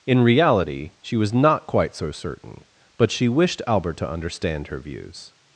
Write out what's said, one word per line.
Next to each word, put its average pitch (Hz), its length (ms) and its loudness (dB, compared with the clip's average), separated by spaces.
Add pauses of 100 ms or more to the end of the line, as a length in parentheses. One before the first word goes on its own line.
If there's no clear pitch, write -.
In 127 140 4
reality, 117 800 2
she - 140 -6
was 107 180 0
not 143 340 2
quite 85 260 0
so 78 180 -6
certain; - 540 -12 (320)
but 117 140 4
she 123 180 0
wished 165 380 0
Albert 87 300 0
to 76 120 -6
understand 80 580 -6
her 71 120 -10
views. 64 540 -16 (220)